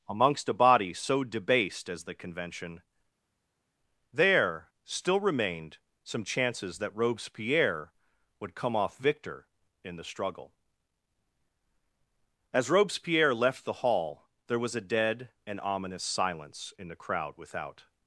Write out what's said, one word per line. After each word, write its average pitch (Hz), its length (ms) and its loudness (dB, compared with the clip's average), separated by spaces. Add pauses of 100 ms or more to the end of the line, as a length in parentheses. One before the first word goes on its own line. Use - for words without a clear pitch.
(Amongst 123 420 2
a 120 40 0
body 117 400 6
so 139 300 0
debased 110 640 0
as 87 140 -8
the 90 120 -10
Convention, 85 680 -10 (1300)
there 123 600 2 (120)
still - 360 0
remained 101 580 -2 (260)
some 117 200 -6
chances 117 540 -2
that 101 180 -6
Robespierre 113 960 -2 (480)
would 101 140 -10
come 120 220 -2
off 98 200 0
victor 107 520 -4 (340)
in 87 140 -12
the 85 80 -12
struggle.) 87 500 -8 (2000)
As 123 160 2
Robespierre 160 640 4
left 120 300 2
the - 180 -4
hall, 85 460 0 (180)
there 120 140 0
was 120 160 -2
a 104 100 -4
dead 113 440 0 (140)
and 104 160 -8
ominous 95 440 -4
silence 82 760 -4
in 90 100 -12
the 82 80 -12
crowd 82 420 -4
without. 78 480 -10 (200)